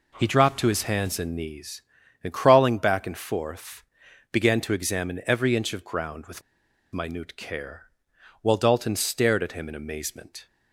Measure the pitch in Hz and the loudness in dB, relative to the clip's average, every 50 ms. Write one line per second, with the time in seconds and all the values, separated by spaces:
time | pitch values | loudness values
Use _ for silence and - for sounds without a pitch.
0 | _ _ _ - 123 107 - 135 135 135 131 - - 117 104 - - - 107 101 | _ _ _ -2 -2 2 6 6 6 6 4 2 2 2 2 2 -2 -2 0 0
1 | 98 92 - - 87 85 85 82 80 78 76 73 71 - - - _ _ _ _ | 0 -2 -4 -4 -4 -4 -4 -6 -6 -8 -10 -12 -14 -16 -16 -16 _ _ _ _
2 | _ _ _ _ - 92 - - - 135 131 135 135 127 117 104 - 104 95 95 | _ _ _ _ -10 -8 -8 4 8 10 10 10 8 6 2 2 2 0 0 0
3 | - 98 85 - - - 110 90 78 76 85 - - - - - _ _ _ _ | -2 -8 -10 -10 -8 -6 -4 -4 -4 -6 -10 -12 -16 -18 -20 -20 _ _ _ _
4 | _ - - _ _ _ - 113 98 117 113 113 - - 107 92 101 - 101 92 | _ -20 -20 _ _ _ -2 2 2 4 2 2 0 -2 -4 -2 -2 -4 -2 -2
5 | 87 90 90 92 - - 123 113 127 127 120 113 107 - - 95 - - - 87 | -4 -4 -8 -6 -2 -2 0 0 2 0 0 0 -2 -4 -8 -10 -10 -6 -6 -6
6 | 80 80 76 78 78 - 90 - _ _ _ _ _ _ _ _ _ _ - 90 | -6 -6 -10 -12 -14 -16 -18 -18 _ _ _ _ _ _ _ _ _ _ -8 -8
7 | 82 82 85 87 80 - - - - - 82 76 71 71 76 - - _ _ _ | -6 -6 -8 -10 -10 -12 -14 -16 -12 -10 -8 -8 -10 -12 -16 -18 -20 _ _ _
8 | _ _ _ _ - - _ _ - 110 110 98 - 117 123 120 - 113 107 - | _ _ _ _ -20 -20 _ _ 2 2 2 4 4 4 4 2 0 -4 -4 -2
9 | - - - - 120 117 110 98 90 82 - 87 80 78 78 76 76 78 78 76 | -4 -4 -2 0 2 2 2 0 -2 -6 -8 -10 -10 -10 -10 -10 -10 -10 -10 -8
10 | 73 - _ 80 - - _ - - _ _ _ _ _ | -8 -10 _ -12 -20 -18 _ -20 -20 _ _ _ _ _